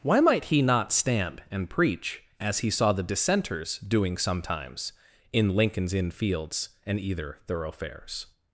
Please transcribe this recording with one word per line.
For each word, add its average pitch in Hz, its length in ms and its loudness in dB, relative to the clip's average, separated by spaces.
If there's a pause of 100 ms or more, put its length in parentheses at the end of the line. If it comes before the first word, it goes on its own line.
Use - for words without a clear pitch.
Why 180 160 4
might 285 260 4
he 147 180 4
not 123 280 2
stand 104 600 0
and 98 180 -4
preach - 540 -2 (160)
as - 200 -2
he 110 120 0
saw 107 200 4
the 95 120 0
Dissenters 95 760 -2
doing 98 400 0
sometimes 80 760 -4 (360)
in 104 240 4
Lincoln's 98 380 2
Inn 92 180 0
Fields 85 600 -4 (160)
and 101 120 -2
either 87 480 -6
thoroughfares? - 840 -8 (260)